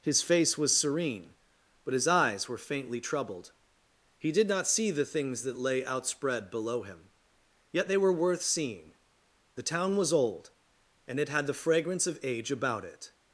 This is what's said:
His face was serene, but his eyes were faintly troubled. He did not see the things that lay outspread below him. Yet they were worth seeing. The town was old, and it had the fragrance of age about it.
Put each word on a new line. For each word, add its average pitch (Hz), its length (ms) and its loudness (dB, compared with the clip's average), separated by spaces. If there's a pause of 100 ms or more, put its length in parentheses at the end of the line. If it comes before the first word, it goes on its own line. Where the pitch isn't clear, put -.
His 147 200 2
face 170 360 4
was 151 180 2
serene, 139 600 -2 (500)
but 131 80 -2
his 131 140 2
eyes 143 420 4
were 120 80 -6
faintly 131 420 -4
troubled. 107 520 -6 (680)
He 156 140 -2
did 202 160 4
not 190 200 0
see 220 240 2
the 147 140 2
things 131 380 -4
that 123 140 -4
lay 131 280 0
outspread 127 680 -2
below 113 320 -4
him. 90 260 -16 (640)
Yet 180 180 0
they 196 100 2
were 190 160 4
worth 175 280 2
seeing. 101 520 -4 (640)
The - 80 -8
town 185 340 0
was 165 160 2
old, 113 380 0 (560)
and 131 120 -4
it 143 100 -2
had 143 180 0
the 139 60 -2
fragrance 165 540 0
of 165 160 -6
age 123 280 -4
about 117 340 -2
it. - 260 -16 (220)